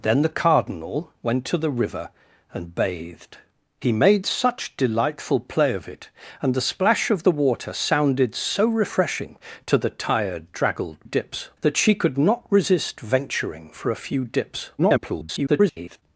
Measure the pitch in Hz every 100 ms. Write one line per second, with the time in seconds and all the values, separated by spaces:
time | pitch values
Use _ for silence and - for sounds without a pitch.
0 | 110 123 156 - 170 143 104 87 82 120
1 | 170 _ 117 127 127 165 156 123 104 82
2 | 85 _ _ _ _ 101 87 87 101 87
3 | 85 85 - - _ _ _ _ 127 110
4 | 160 208 - - 254 247 - - 127 110
5 | 135 151 - 131 - - 143 98 - 76
6 | - _ - - 139 127 - - 190 220
7 | - 190 185 151 143 113 - 92 - 151
8 | 147 131 123 - - - 226 226 208 -
9 | 170 - - - - - - 131 117 -
10 | - 120 101 87 82 - 120 - 87 78
11 | - 131 - - - _ 151 - - 208
12 | 165 131 160 233 _ 196 160 180 - -
13 | 107 131 139 - 98 80 80 - 123 110
14 | - 139 123 135 - - - - 170 127
15 | - 85 80 - 135 147 202 - 87 -
16 | _